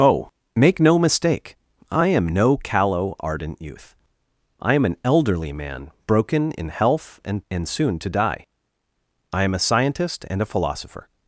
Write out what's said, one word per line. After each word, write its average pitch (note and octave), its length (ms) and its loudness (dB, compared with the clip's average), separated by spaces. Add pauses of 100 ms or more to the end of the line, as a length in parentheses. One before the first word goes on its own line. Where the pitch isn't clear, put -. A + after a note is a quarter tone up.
Oh, F#2 300 2 (240)
make D3+ 240 4
no D#3+ 180 6
mistake. E3+ 600 0 (340)
I E3 160 0
am C3 200 2
no G#2+ 300 2
callow, G2 640 -2
ardent D#2 420 -8
youth. D2 320 -16 (640)
I A#2+ 140 0
am C#3+ 100 4
an F2 220 0
elderly G#2+ 480 2
man, C#2 380 -10 (160)
broken D3+ 460 0
in D#2+ 160 -8
health - 540 -2
and G2+ 260 -6
and F2 180 -4
soon A#2+ 300 -2
to F#2 120 -6
die. G2 360 -4 (840)
I F#2+ 100 0
am F#2+ 100 2
a F#2 120 -2
scientist C#3 680 -2
and F#2+ 100 -4
a G#2+ 60 0
philosopher. - 600 -4 (200)